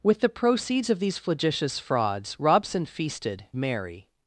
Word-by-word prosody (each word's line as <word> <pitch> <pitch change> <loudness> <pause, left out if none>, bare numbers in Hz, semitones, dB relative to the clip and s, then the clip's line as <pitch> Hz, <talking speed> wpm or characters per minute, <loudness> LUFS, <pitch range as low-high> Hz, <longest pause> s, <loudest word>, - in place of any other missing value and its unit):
With 215 +1 +4
the 245 - +5
proceeds 240 +2 +1
of 225 -5 +3
these 195 -1 -1
flagitious 155 -5 0
frauds 105 -6 -1
Robson 165 +2 +3
feasted 130 - -6
merry. 100 -9 -4
155 Hz, 140 wpm, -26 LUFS, -, -, the